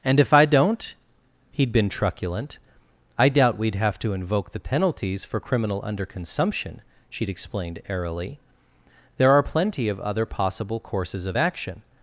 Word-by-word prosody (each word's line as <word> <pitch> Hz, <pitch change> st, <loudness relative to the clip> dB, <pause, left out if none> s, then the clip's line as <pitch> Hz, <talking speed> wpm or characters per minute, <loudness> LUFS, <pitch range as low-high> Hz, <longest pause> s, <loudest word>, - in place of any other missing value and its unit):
"And 135 Hz, +2 st, +4 dB
if 145 Hz, -, +5 dB
I 145 Hz, +1 st, +11 dB
don't?" 155 Hz, -, +2 dB, 0.6 s
He'd 135 Hz, -5 st, 0 dB
been 110 Hz, -4 st, +3 dB
truculent. 95 Hz, -, -4 dB, 0.6 s
"I 130 Hz, +3 st, +8 dB
doubt 130 Hz, -6 st, +4 dB
we'd 110 Hz, -2 st, -1 dB
have 105 Hz, 0 st, 0 dB
to 110 Hz, -3 st, -2 dB
invoke 95 Hz, +1 st, -3 dB
the 110 Hz, -, -8 dB
penalties 130 Hz, -, -1 dB
for -, -, -4 dB
criminal 110 Hz, -5 st, -2 dB
underconsumption," 95 Hz, -4 st, -4 dB, 0.3 s
she'd -, -, -5 dB
explained 90 Hz, -2 st, -7 dB
airily. 85 Hz, -2 st, -5 dB, 0.8 s
"There 130 Hz, +1 st, +7 dB
are 145 Hz, 0 st, +7 dB
plenty 155 Hz, -, -1 dB
of 100 Hz, -2 st, -2 dB
other 110 Hz, +2 st, -2 dB
possible 100 Hz, +4 st, -3 dB
courses 95 Hz, -2 st, -5 dB
of 95 Hz, -1 st, -3 dB
action. -, -, -1 dB
105 Hz, 150 wpm, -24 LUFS, 95-135 Hz, 0.8 s, I